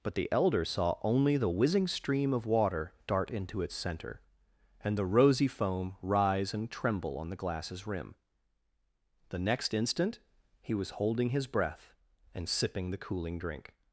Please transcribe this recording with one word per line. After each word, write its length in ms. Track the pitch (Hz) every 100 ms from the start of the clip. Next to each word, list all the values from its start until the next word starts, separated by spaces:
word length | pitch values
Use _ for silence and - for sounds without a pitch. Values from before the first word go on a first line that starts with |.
But 120 | 107
the 160 | 95 -
elder 340 | 117 180 107
saw 320 | 82 - 87 -
only 340 | 104 127 143 143
the 120 | 104
whizzing 380 | 87 143 196 185
stream 460 | - - 139 139
of 120 | 127
water 480 | 110 113 101 87 78 -
dart 240 | - 95 92
into 320 | 107 92 98
its 140 | 85
center, 460 | - 92 82 - - _ _ _ _ _ _
and 160 | 104 104
the 80 |
rosy 420 | 95 107 139 127 135
foam 480 | - 101 92 92 92
rise 520 | 92 101 98 98 98
and 180 | 107 113
tremble 460 | - 123 101 78 69
on 120 | 80
the 60 |
glass's 500 | 95 90 82 - 92
rim. 300 | 101 95 55 - _ _ _ _ _ _ _ _ _ _ _
The 100 | 90
next 340 | 95 123 -
instant 460 | 110 113 - 185 - _ _ _ _
he 120 | -
was 280 | 107 92 -
holding 280 | 107 113 123
his 180 | 139 127
breath 460 | 110 82 - - _ _ _ -
and 160 | 95 85
sipping 420 | - 110 101 90
the 60 | 95
cooling 420 | - 92 82 85
drink. 360 | 87 73 - _ _